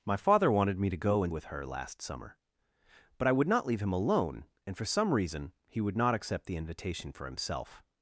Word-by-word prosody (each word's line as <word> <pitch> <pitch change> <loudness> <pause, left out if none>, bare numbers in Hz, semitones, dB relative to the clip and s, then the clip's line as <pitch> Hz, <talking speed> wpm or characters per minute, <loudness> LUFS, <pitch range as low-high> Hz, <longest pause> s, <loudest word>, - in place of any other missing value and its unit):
My 100 -1 +1
father 200 - +6
wanted 100 -2 +3
me 100 0 +2
to 95 - -4
go 105 0 +3
and 85 -2 -2
with 80 -2 -6
her 70 -1 -8
last 65 - -8
summer, - - -10 0.8
but 130 - +2
I - - +6
would 140 +5 +4
not 240 +3 +3
leave 115 -3 -1
him 100 -2 -1
alone, 90 +1 +1 0.2
and 95 -1 -8
for 110 - -5
some 205 - +2
reason 80 - -2 0.2
he 110 - -4
would 105 +1 -2
not 120 +1 +4
accept 110 - -4
the 95 - -5
invitation 85 +3 -7
for 70 - -11
himself. 65 -1 -6
100 Hz, 225 wpm, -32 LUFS, 85-115 Hz, 0.8 s, father